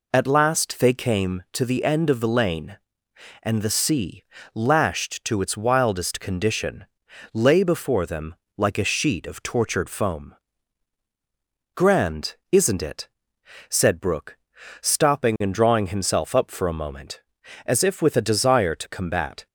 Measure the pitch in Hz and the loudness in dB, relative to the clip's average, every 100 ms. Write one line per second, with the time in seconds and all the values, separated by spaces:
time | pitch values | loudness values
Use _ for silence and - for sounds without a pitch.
0 | _ 127 131 147 151 160 - - 127 123 | _ 0 2 2 2 0 -6 2 2 2
1 | 127 104 92 92 - - 123 127 131 156 | 0 0 0 -4 -8 -6 -2 0 0 0
2 | 160 123 113 120 104 80 76 98 _ _ | 0 0 0 0 0 -2 -8 -18 _ _
3 | _ _ - - 110 113 104 - - 151 | _ _ -20 -10 -2 -2 0 -2 0 -2
4 | 85 - _ - - 107 117 156 117 - | -2 -8 _ -20 -12 -2 2 4 2 -2
5 | - - - 104 95 - 110 131 120 90 | -8 -10 -4 -2 -2 -2 2 2 2 0
6 | 87 - - 90 104 - 76 - - _ | -6 -6 -6 -2 -2 -2 -6 -8 -20 _
7 | _ - - 110 123 175 185 160 - 113 | _ -20 -10 2 4 4 2 -2 0 -2
8 | 85 80 78 - _ - 101 107 98 - | -2 -6 -8 -14 _ -2 -2 0 -2 0
9 | 160 92 - - - 123 110 - 82 - | -2 -2 -8 -12 -4 -2 0 -2 -4 -4
10 | 101 78 73 - _ _ _ _ _ _ | -4 -4 -12 -20 _ _ _ _ _ _
11 | _ _ _ _ _ _ _ - 185 185 | _ _ _ _ _ _ _ 2 4 4
12 | 92 78 - - _ 196 156 95 76 - | 2 -2 -10 -12 _ 2 4 -2 -6 -10
13 | - _ _ _ _ - - - 120 82 | -18 _ _ _ _ -20 -6 2 2 2
14 | 92 78 - - _ _ - - - - | -2 -4 -6 -20 _ _ -20 -8 -4 2
15 | 151 143 120 110 98 92 113 113 95 101 | 2 4 0 0 -2 2 4 4 0 -2
16 | 90 92 78 127 - - 90 80 76 67 | 0 -2 2 0 0 -2 -2 -2 -6 -10
17 | 82 - _ _ - - - 123 185 - | -16 -18 _ _ -20 -12 -2 0 0 2
18 | 156 131 107 104 131 131 90 78 - - | 2 2 0 2 4 4 2 -2 -8 -8
19 | 90 87 73 - - | -4 -2 -4 -10 -20